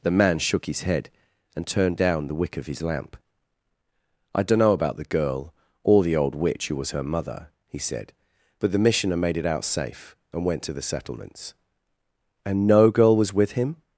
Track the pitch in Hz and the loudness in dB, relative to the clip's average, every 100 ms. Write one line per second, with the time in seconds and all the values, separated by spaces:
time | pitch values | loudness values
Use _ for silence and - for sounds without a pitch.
0 | 87 92 98 82 - 95 - 73 92 80 | 0 2 2 2 -2 -4 -4 -6 -4 -4
1 | - _ _ _ _ - 85 107 92 85 | -6 _ _ _ _ -10 -4 0 0 0
2 | 90 80 71 78 87 - 73 69 82 76 | 0 0 -4 -4 -4 -6 -10 -8 -6 -6
3 | - - _ _ _ _ _ _ _ _ | -8 -20 _ _ _ _ _ _ _ _
4 | _ _ _ - 98 110 110 95 76 - | _ _ _ -4 0 4 4 2 0 -4
5 | - 82 71 67 71 _ _ _ - 104 | -4 -2 -2 -4 -10 _ _ _ 4 4
6 | 85 80 71 69 85 - - 71 67 73 | 4 0 0 -2 -4 -2 -6 -6 -6 -6
7 | 69 82 73 57 76 _ _ - - 60 | -4 -6 -6 -12 -16 _ _ -10 -8 -8
8 | 50 _ _ _ _ _ 104 101 110 110 | -12 _ _ _ _ _ 0 4 2 2
9 | 98 87 87 82 82 78 - - 65 - | -2 0 -2 -2 -2 -4 -4 -6 -6 -10
10 | - _ _ 82 87 82 - 69 - 69 | -20 _ _ -4 -2 -4 -6 -10 -8 -8
11 | - 58 50 - - _ _ _ _ _ | -8 -14 -14 -18 -20 _ _ _ _ _
12 | _ _ _ _ 98 98 104 107 110 107 | _ _ _ _ -4 0 6 8 8 6
13 | 113 110 101 101 104 120 131 165 _ | 6 6 2 2 0 0 -4 -6 _